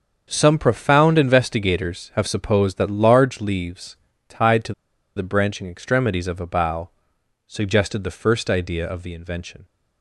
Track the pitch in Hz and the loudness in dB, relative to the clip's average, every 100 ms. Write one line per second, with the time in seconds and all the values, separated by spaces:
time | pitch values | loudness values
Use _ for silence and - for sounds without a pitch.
0 | _ _ _ - 151 156 127 104 - 143 | _ _ _ 2 2 4 0 0 2 4
1 | 160 160 131 127 120 117 98 87 87 87 | 6 4 4 2 2 -2 0 -2 -4 -8
2 | - - 101 98 - 101 98 - 98 101 | -6 -4 -4 -6 0 2 2 -2 -4 2
3 | 110 123 135 - 101 95 87 90 - - | 6 6 4 -2 -4 -4 -6 -12 -18 -20
4 | _ _ _ - 113 113 113 107 _ _ | _ _ _ 0 2 2 0 -12 _ _
5 | _ - 95 101 101 - 92 87 - 127 | _ -10 -2 0 0 -4 -12 -14 -2 0
6 | 123 90 87 90 85 90 82 82 85 _ | 0 -2 -6 -8 -4 -2 -2 -4 -10 _
7 | _ _ _ _ _ - 101 104 101 110 | _ _ _ _ _ -8 0 0 0 -6
8 | 92 - 110 113 - 92 87 85 82 90 | -8 -4 0 0 0 -4 -2 -6 -6 -8
9 | 87 85 85 87 - - - _ _ _ | -10 -14 -10 -10 -10 -18 -20 _ _ _